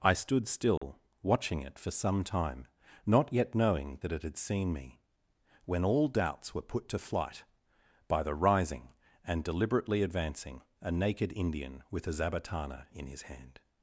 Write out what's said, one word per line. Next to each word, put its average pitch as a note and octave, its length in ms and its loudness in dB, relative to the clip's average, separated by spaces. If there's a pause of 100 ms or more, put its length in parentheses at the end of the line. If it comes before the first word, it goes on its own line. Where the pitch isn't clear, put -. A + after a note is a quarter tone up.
I F#2+ 100 8
stood B2 360 2
still, D#2 520 0 (220)
watching F#2 400 2
it C#2 160 -12
for - 140 -6
some F#2+ 320 0
time, D2 460 -2 (360)
not B2+ 280 4
yet - 200 2
knowing E2+ 480 2
that E2 120 -4
it D#2+ 80 -2
had D#2 160 -6
seen G2 340 -2
me, C2+ 300 -8 (640)
when F2 180 0
all C3+ 240 4
doubts F#2 460 -2
were D#2+ 80 -4
put - 280 -6
to G2+ 100 -2
flight - 460 -4 (640)
by D#2 160 2
the D2 120 -2
rising D#2 560 2 (340)
and E2 180 0
deliberately G#2 600 0
advancing D#2+ 580 -4 (220)
a F2 80 -4
naked G2 420 0
Indian C#2+ 640 -4
with - 160 -4
a F2 40 -2
zabatana D#2 800 -4
in D2 140 -12
his C#2 160 -12
hand. C2 380 -16 (240)